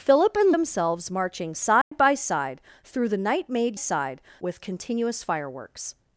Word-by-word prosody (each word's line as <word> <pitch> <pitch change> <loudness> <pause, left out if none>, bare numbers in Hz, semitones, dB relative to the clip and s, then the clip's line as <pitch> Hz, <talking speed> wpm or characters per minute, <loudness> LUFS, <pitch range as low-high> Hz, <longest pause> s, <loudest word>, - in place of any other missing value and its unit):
Philip 335 +11 +5
and 415 -3 +6
Themselves 175 - 0
marching 185 -3 -4
side 245 - +3
by 275 -1 +6
side 140 - -3 0.2
through 245 -3 -2
the 210 - 0
night 270 - -1
made 240 -2 0
side 135 -9 -3 0.2
with 180 -1 -6
continuous 235 +5 -4
fireworks. 140 -6 -6
215 Hz, 145 wpm, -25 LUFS, 170-275 Hz, 0.2 s, and